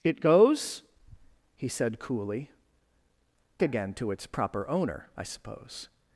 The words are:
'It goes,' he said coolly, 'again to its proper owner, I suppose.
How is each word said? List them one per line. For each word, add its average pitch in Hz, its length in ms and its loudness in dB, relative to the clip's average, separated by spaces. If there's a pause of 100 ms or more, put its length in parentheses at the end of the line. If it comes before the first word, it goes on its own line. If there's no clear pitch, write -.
'It 165 160 0
goes,' 208 640 6 (720)
he - 120 -8
said 117 320 -2
coolly, 110 500 -6 (1120)
'again 110 320 -2
to 117 160 -4
its 98 160 -6
proper 101 420 -4
owner, 147 480 -4
I 95 60 -10
suppose. - 640 -14 (280)